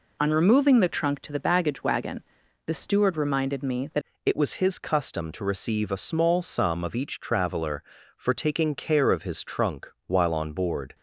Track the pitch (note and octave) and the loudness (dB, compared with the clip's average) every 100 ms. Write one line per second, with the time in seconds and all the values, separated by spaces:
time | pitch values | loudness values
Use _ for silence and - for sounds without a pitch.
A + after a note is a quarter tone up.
0 | _ _ D3 D#3 F3+ C4 C#4 B3 F3+ - | _ _ 0 4 6 6 6 6 4 0
1 | D3 C#3+ - C#3+ D#3+ F3+ D#3 C#3 D3 A#2+ | 0 -2 -4 -2 0 2 0 -2 -2 -2
2 | - F2 _ _ _ _ - D#3+ - G3+ | -4 -10 _ _ _ _ -8 -6 -2 2
3 | G3+ D#3 C#3+ C#3 C3+ C3+ C3+ B2 C#3+ D3+ | 2 0 -2 0 -2 -4 -4 -4 -4 -6
4 | - _ - - D3 - F#3 - - D3+ | -6 _ 2 2 2 2 0 0 -2 -2
5 | - G2 E2 - G2 F#2+ - G#2+ G#2 G2 | 0 -4 -6 -4 -2 -2 0 0 0 -2
6 | - D#3+ E3 F3 F3 - F#2+ E2+ E2+ A#2 | -2 0 2 0 0 0 0 0 -2 -4
7 | C#3 - - G#2+ F2+ F2 D#2 D2 _ - | -6 -8 -2 0 0 -2 -2 -4 _ -20
8 | - _ - B2+ D#3 D3+ D#3 C#3+ - D3+ | -20 _ -2 0 -2 0 -2 -2 0 2
9 | B2+ F2 F#2 D#2 - - G#2 D2 - _ | 4 2 -2 -6 -6 -2 -2 -2 -14 _
10 | - F#2 E2+ D#2+ D#2 D#2 F2+ D2+ C2+ - | -2 2 2 0 -4 -2 -2 -2 -8 -14